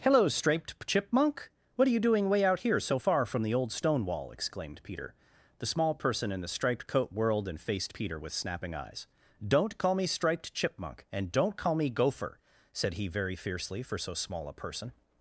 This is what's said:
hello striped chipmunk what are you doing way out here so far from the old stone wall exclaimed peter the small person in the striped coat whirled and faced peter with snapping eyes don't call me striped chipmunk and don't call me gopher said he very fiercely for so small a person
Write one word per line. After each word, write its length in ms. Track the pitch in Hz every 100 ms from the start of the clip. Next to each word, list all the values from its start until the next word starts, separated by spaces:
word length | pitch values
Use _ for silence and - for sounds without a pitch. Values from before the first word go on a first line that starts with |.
hello 260 | 262 269 175
striped 600 | - 156 160 - - -
chipmunk 640 | 196 - 247 302 - - _ _
what 120 | - 269
are 40 |
you 80 | 233
doing 280 | 233 220 196
way 160 | 202
out 180 | 190 185
here 180 | 240 143
so 180 | -
far 300 | 131 - 160
from 180 | 120 123
the 100 | 110
old 200 | 123 123
stone 320 | - 160 147
wall 260 | 95 82 65
exclaimed 480 | 58 - 98 78 73
peter 320 | - - 67 _ _ _ _ _
the 60 |
small 280 | 117 165 160
person 380 | 147 135 110 110
in 80 | 95
the 80 | 87
striped 400 | - 127 120 -
coat 240 | 139 123
whirled 380 | 101 110 107 98
and 100 | 80
faced 380 | - 98 -
peter 240 | - 101 80
with 160 | 78
snapping 400 | - 95 87 90
eyes 320 | 78 60 - - _ _ _
don't 380 | 107 139 214 -
call 160 | 185
me 100 | 190
striped 480 | 185 - 165 170 -
chipmunk 540 | - 180 - 82 - -
and 220 | 101 92
don't 240 | 123 190 -
call 180 | 180
me 140 | 160 147
gopher 520 | 110 131 - - - _ _ _
said 260 | - 107 87
he 80 | 98
very 260 | 95 95
fiercely 480 | 90 104 90 - 98
for 140 | 131 98
so 160 | -
small 360 | 85 - 87 73
a 100 | -
person 340 | 92 - 120 - _ _